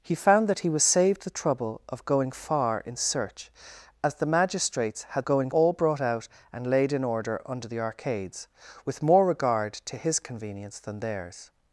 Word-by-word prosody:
He 170 - -2
found 205 +6 +5
that 200 -2 0
he 175 - 0
was 155 -2 +3
saved 185 +2 +5
the 190 - -10
trouble 120 -7 -2
of 130 -2 -11
going 135 -2 +1
far 130 -6 -1
in 115 +3 -12
search, - - -2 0.5
as 150 -1 0
the 155 - -2
magistrates 165 - 0
had 135 - -4
going 135 -2 +1
all 165 +4 +5
brought 155 -4 0
out 115 -2 -2 0.2
and 120 +1 -9
laid 135 +2 +2
in 140 -2 -1
order 115 -2 -3
under 125 -3 -8
the 115 0 -6
arcades, 105 -4 -6 0.4
with - - -7
more 185 +5 +7
regard 120 - 0
to - - -10
his 160 -1 0
convenience 105 -4 -12
than 105 -1 -11
theirs. 100 -6 -8
130 Hz, 185 wpm, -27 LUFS, 115-160 Hz, 0.5 s, more